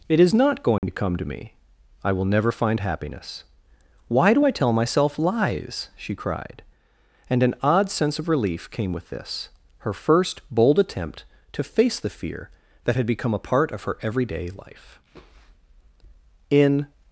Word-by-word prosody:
"It 160 0 +3
is 175 0 +8
not 275 +4 +4
going 100 -3 +1
to 95 - -4
come 90 -3 -3
to - - -6
me. - - -10 0.5
I 100 - +1
will 95 0 -1
never 105 +4 +2
find 110 -2 -1
happiness. 100 - -7 0.6
Why 170 - +5
do 290 +4 +5
I 280 - +5
tell 125 - +1
myself 135 +6 +1
lies?" 190 +6 -2
she - - -7
cried, - - -7 0.7
and 125 -1 +1
an 125 -1 +3
odd 190 +7 +4
sense 150 -4 -1
of 155 - -8
relief 105 - -1
came 100 -6 -4
with 85 0 -9
this, - - -8 0.3
her - - -5
first 170 +4 +2
bold 120 - +5
attempt 200 - -1 0.3
to - - -3
face 230 +1 +2
the 105 - -6
fear - - -10 0.3
that 120 - +1
had 125 -3 0
become 120 -1 -1
a 100 - -2
part 145 +5 +1
of 105 -2 -9
her - - -4
everyday 110 -6 -3
life. 100 - -20 1.5
In 145 0 +5
125 Hz, 170 wpm, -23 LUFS, 110-165 Hz, 1.5 s, is